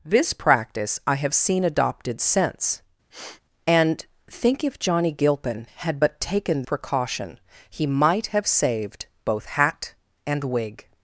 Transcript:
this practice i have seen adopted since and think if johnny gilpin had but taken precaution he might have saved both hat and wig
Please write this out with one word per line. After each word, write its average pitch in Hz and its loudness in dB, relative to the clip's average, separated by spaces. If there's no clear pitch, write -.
this 220 2
practice 113 0
i 139 2
have 143 -2
seen 185 0
adopted 127 -2
since - -2
and 165 4
think 254 0
if 277 -4
johnny 170 0
gilpin 139 -2
had 151 -4
but 147 0
taken 175 -2
precaution 123 -4
he 156 -4
might 147 2
have 208 -2
saved 113 -2
both 107 -2
hat - -2
and 143 -2
wig 113 -6